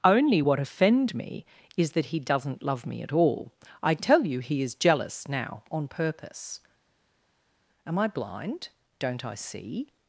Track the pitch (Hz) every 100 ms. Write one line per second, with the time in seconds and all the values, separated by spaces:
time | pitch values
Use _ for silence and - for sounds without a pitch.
0 | 185 214 294 180 143 139 139 - 190 254
1 | 262 117 - - - - _ - 165 165
2 | 151 165 131 139 139 123 139 127 120 117
3 | 113 151 160 113 - _ - - - 156
4 | - 320 196 123 123 143 131 - 170 147
5 | - - - 139 - 104 _ 160 143 -
6 | 160 156 - - - - _ _ _ _
7 | _ _ _ _ _ _ _ _ - 175
8 | 214 147 101 95 156 339 - _ _ _
9 | 127 123 123 107 - 98 95 170 294 _